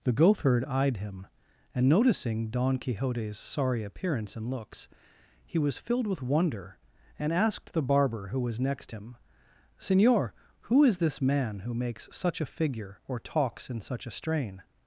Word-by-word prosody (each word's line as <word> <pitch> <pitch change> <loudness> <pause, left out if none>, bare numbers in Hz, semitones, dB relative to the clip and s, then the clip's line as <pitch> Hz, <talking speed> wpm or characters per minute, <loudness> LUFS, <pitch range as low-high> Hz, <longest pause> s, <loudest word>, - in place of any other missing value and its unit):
The 125 - +2
goatherd 135 - +5
eyed 135 -2 +1
him, 95 -1 -9 0.5
and 125 +1 +3
noticing 135 - +3
Don 130 +3 +1
Quixote's 120 -4 -3
sorry 130 -4 -1
appearance 110 - -4
and 115 +1 -5
looks, 125 -5 -8 0.6
he 165 - -1
was 145 -4 +1
filled 240 -1 -1
with 190 -7 -2
wonder, 130 - 0 0.4
and 150 +1 -1
asked 210 +6 +1
the 160 - +1
barber, 125 -7 +2
who 130 - -2
was 120 -2 -2
next 135 -2 -2
him, 115 +2 -11 0.6
"Señor, 210 +4 +4 0.3
who 275 +6 +6
is 230 -10 +5
this 165 -4 0
man 130 -7 +1
who 120 +5 -5
makes 120 -2 -4
such 175 -2 -1
a 155 - -1
figure 110 - -4
or 130 -2 -3
talks 130 0 -2
in 115 -2 -4
such 125 +5 -6
a - - -7
strain?" 125 - -3
130 Hz, 165 wpm, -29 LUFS, 115-155 Hz, 0.6 s, who